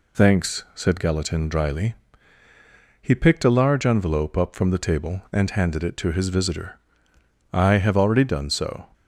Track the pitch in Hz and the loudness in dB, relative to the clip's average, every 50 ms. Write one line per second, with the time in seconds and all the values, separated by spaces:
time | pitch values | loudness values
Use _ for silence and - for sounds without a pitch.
0 | _ _ _ - 104 101 101 92 82 - - - - _ _ - - 98 87 - | _ _ _ 4 6 6 6 4 0 -4 -8 -10 -12 _ _ -2 0 0 0 0
1 | - 82 78 78 76 - - 80 80 78 80 80 76 73 71 80 101 113 113 _ | 0 -2 -2 -2 -4 -4 -4 -2 -2 -2 -2 -2 -2 -2 -2 -4 -4 -4 -6 _
2 | _ _ - _ _ _ _ _ _ - _ - - _ - - _ _ _ _ | _ _ -20 _ _ _ _ _ _ -20 _ -20 -20 _ -20 -20 _ _ _ _
3 | _ - 127 - - 165 160 - - 127 120 123 131 139 143 131 - 127 117 107 | _ 0 0 4 4 2 2 4 2 2 4 4 2 2 0 0 0 0 0 0
4 | 92 82 78 76 76 76 - 92 87 - - - 95 92 92 90 - - 82 73 | 0 0 -2 -2 -2 -2 -2 -2 -4 -2 -2 -2 0 0 0 -2 0 -2 -2 -2
5 | 78 80 92 95 - _ - 104 98 92 - 104 90 85 76 80 82 87 - - | -2 -6 -8 -8 -10 _ -2 -2 -2 0 0 -2 -2 -2 -2 -2 -4 -4 -6 -4
6 | - 90 80 95 95 95 90 92 90 92 80 82 87 87 - _ _ _ _ _ | -4 -2 -2 -2 -2 0 -2 -2 -2 -2 -6 -6 -10 -14 -18 _ _ _ _ _
7 | _ _ _ _ _ _ _ _ _ _ - 90 92 95 101 101 92 110 92 98 | _ _ _ _ _ _ _ _ _ _ -2 2 2 4 4 2 2 2 2 2
8 | 98 104 110 127 139 127 85 71 71 71 - - - - - - - _ _ _ | 2 4 4 2 2 2 -2 -4 -4 -6 -6 -6 -6 -8 -8 -12 -16 _ _ _
9 | _ | _